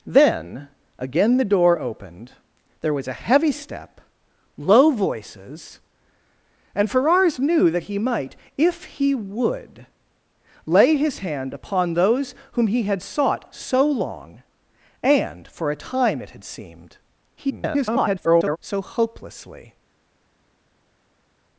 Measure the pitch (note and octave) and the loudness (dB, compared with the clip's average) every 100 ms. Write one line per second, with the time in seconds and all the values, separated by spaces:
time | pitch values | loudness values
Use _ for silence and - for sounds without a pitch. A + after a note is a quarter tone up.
0 | - E3+ C4 F2 E2+ A#2 C#3+ _ _ - | 4 4 4 2 -8 -12 -14 _ _ -12
1 | C3+ D3+ G#3+ B3+ G#3+ F#3+ F3 E3+ C3 A2 | -4 0 2 2 2 4 4 2 -2 -8
2 | F#2 F2 A#2+ _ _ _ _ _ D#3 C#3+ | -14 -14 -18 _ _ _ _ _ -4 -4
3 | C3 B2 - C#4 D#4 - - F2+ E2 - | -6 -10 2 2 2 -2 -10 -12 -14 -20
4 | _ _ _ _ _ - D3+ A3 D#4 A#3 | _ _ _ _ _ -8 4 6 6 2
5 | F3+ A#2 - G2+ G2 D#3 - - _ _ | -2 -4 -10 -18 -16 -16 -18 -20 _ _
6 | _ _ _ _ _ _ _ - G#3 B3+ | _ _ _ _ _ _ _ -2 0 2
7 | C#4+ F4+ F#4 D4 C#4+ E4+ F3 E3+ D3+ G3+ | 4 4 4 2 0 4 4 2 -4 -4
8 | A#3 G#3 C3+ - - - E4+ - - - | -2 -2 -4 -12 -14 0 0 0 -18 -2
9 | C#4 C4+ G3 G3+ A#3 G#2 - - B2 _ | 0 0 -4 -2 -2 -2 -10 -20 -20 _
10 | _ _ _ _ _ _ - F3+ C4 D4+ | _ _ _ _ _ _ 2 4 6 4
11 | D4+ - F#3+ C#3+ C3+ - - F#3+ F3 E3+ | 0 -2 -6 -4 -6 -10 -4 -2 0 2
12 | G3 B3+ C4+ - - - A3+ A#3+ G3+ G3 | 2 2 -2 -10 -6 -2 0 0 -2 -4
13 | - - C4 B2 - - - B3+ D4 C4 | -4 -2 0 0 -6 -18 -2 0 2 0
14 | C3+ E2 D2 A2+ _ _ _ _ _ _ | -4 -8 -14 -20 _ _ _ _ _ _
15 | B3+ C#4 G#2+ E2+ - - D3+ D3 - C4 | 2 2 0 -10 -18 -6 -4 -4 -6 0
16 | B3 C#3+ G#2 - - - F#2 E2 E2 - | 0 -2 -8 -16 -16 -16 -16 -18 -20 -20
17 | _ _ _ _ C#4 G#2 A2+ C#4 B3 A#3 | _ _ _ _ -8 -4 -2 -2 0 0
18 | D3 - E3 E3 F3+ - - G3 - - | 0 0 4 4 4 -4 -4 -6 -4 -2
19 | A3+ A3+ F2+ - - D2 A2+ _ _ _ | -2 -4 -16 -16 -16 -18 -18 _ _ _
20 | _ _ _ _ _ _ _ _ _ _ | _ _ _ _ _ _ _ _ _ _
21 | _ _ _ _ _ | _ _ _ _ _